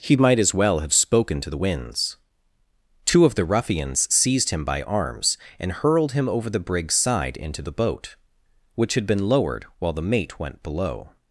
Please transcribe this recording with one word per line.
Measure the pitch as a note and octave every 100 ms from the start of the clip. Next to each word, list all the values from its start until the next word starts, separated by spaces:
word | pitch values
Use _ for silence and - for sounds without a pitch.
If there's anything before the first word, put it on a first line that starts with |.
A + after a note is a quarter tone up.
He | - C#3
might | B2+ A#2+
as | G2+
well | F#2 G2+ D#2+
have | D2+
spoken | - - A#2 A#2 D2
to | C#2+
the |
winds. | D2 F#2+ D2 A#1+ - - - _ _ _ _ _ _ _ _ -
Two | F3
of | D#3+
the | A2
ruffians | E2 G2 - E2+ C#2 - -
seized | - B2+ C3 -
him | -
by | C#2+ C#2
arms | - G#2 D3 A2 - - - -
and | F2+
hurled | F2+ D3 E3 D3+
him | C3 C3
over | A2 A2+
the | G2+
brig's | F2 F2+ E2
side | - B2 A2 C2
into | - D#2 D2
the | D2+
boat, | D2+ A2+ C#2+ - - _ _ _ _ _
which | - A2+
had | C3 G2+
been | G2+ G2
lowered | C3+ E2 A1+ - _
while | F2
the | D#2
mate | E2+ A#2 D#2 -
went | D2 -
below. | D#2+ D2+ F#2 A1 - _ _